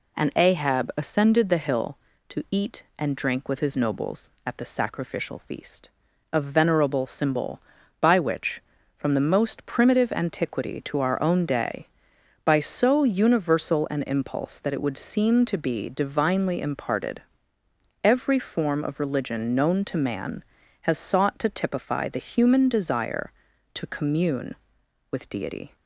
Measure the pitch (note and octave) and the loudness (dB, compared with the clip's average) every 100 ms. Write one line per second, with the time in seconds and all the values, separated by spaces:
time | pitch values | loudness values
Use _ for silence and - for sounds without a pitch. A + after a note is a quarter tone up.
0 | _ - D3 - F3+ E3+ C#3+ C3 B2 - | _ -2 0 4 4 4 0 0 0 -4
1 | D3 - G#3+ A3+ G3 E3+ D3+ A#2+ - - | -2 2 4 4 2 0 0 -2 -2 -8
2 | _ _ _ - - G2 G2+ - _ - | _ _ _ -10 -4 -4 -4 -8 _ -4
3 | D3 C3+ C3+ B2+ - C3+ D3 C3+ A#2 G2+ | -4 -2 -2 -2 -4 -2 -2 0 -2 -2
4 | G2+ - - _ - - A#2 - G#2 - | -6 -8 -16 _ -10 -8 -8 -4 -4 -4
5 | C3 G2+ - - _ - - - - _ | -8 -8 -8 -12 _ -12 -12 -20 -20 _
6 | _ _ _ D#3+ C#3+ D3+ E3 D#3+ C#3+ C3+ | _ _ _ -2 2 2 4 4 2 0
7 | C3 - C#3+ B2+ - - _ _ _ _ | -4 -2 -2 0 -4 -8 _ _ _ _
8 | D#3+ F#3 C3+ - - - _ _ _ _ | 4 4 2 -4 -6 -10 _ _ _ _
9 | D3 C#3 D3 F#3+ A3+ - - - B3 B3+ | 0 2 4 2 0 -4 -6 2 4 4
10 | B3 - E3+ - E3 - - - - C#3+ | 2 0 -2 -2 -4 -2 -6 -8 -4 -2
11 | C3 - D#3+ F3+ E3 B2 - G1+ - _ | 0 2 2 2 2 0 -2 -6 -14 _
12 | _ _ _ _ - D3+ - - B3 D4 | _ _ _ _ 2 2 2 0 4 4
13 | C#4 F#3 A3 A#3+ E3 D#3+ - D3+ D3+ D3 | 2 4 4 2 4 2 4 0 0 -2
14 | - C#3 - - - - C#3+ C3+ C#3+ C3+ | -2 -2 -2 -6 -8 -6 -4 -2 -2 -4
15 | - - G#3+ A#3+ A#3+ F3 C#3 A2+ G#2 B2+ | -6 0 2 4 2 0 -2 -2 -4 -4
16 | C#3 C#3+ D#3 F#3+ F#3+ F3 D3 C#3 - G#2 | -2 0 2 2 0 -2 -4 -6 -2 -2
17 | G#1 - - _ _ _ _ _ _ _ | -2 -8 -16 _ _ _ _ _ _ _
18 | G3+ B3 - C4+ - - D3 C#3+ D3 C#3+ | 2 4 2 -2 0 -2 0 0 -4 -4
19 | C#3+ C#3 B2+ A2+ A#2 B2+ D3+ F#3+ G3+ E3+ | -2 -2 -2 -4 0 2 2 2 0 -2
20 | C3 G2 - - _ _ _ _ - D#3+ | -2 -2 -6 -10 _ _ _ _ -2 -2
21 | - F#3 G3+ _ G#3+ - - C3+ - B2+ | 0 2 2 _ -4 -2 -4 -4 -4 -4
22 | C#3+ - - - A#3+ C4 C4 A3+ F3 B2 | -4 -6 -4 2 4 6 4 0 0 -2
23 | A2+ G1+ G1+ _ _ _ _ - - - | -2 -6 -8 _ _ _ _ -12 -10 -4
24 | D3 D#3 F3 C3 - - _ _ _ _ | -2 0 0 -2 -6 -14 _ _ _ _
25 | _ C3+ - G2+ D#2+ - G1+ _ | _ -8 -6 -8 -6 -8 -14 _